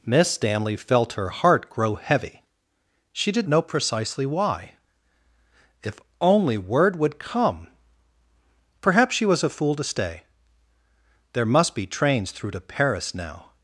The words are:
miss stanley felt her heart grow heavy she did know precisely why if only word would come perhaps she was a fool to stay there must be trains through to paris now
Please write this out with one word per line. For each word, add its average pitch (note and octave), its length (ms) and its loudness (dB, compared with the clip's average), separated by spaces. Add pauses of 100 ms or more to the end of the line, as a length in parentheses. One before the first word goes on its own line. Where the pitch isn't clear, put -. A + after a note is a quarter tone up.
miss C#3+ 260 2
stanley G#2+ 440 -2
felt A#2 380 2
her F#2+ 160 -6
heart E3+ 400 2
grow A2 260 -2
heavy - 460 -2 (680)
she - 200 -4
did G3+ 180 -2
know D#3 140 4
precisely C3+ 640 -4
why C#3+ 480 -4 (1080)
if - 180 -10 (200)
only F3 360 4
word C3+ 400 2
would D3+ 220 -2
come B2 500 -2 (1120)
perhaps G#3+ 340 2
she A3 100 -2
was F3+ 180 2
a D#3+ 60 0
fool D3 260 -2
to D3 100 -6
stay E2+ 380 -6 (1080)
there A#2+ 120 0
must D3 300 2
be G2 120 -6
trains C3 440 -2
through G2+ 220 -8
to F#2 80 -10
paris B2+ 540 -4
now E2 360 -12 (120)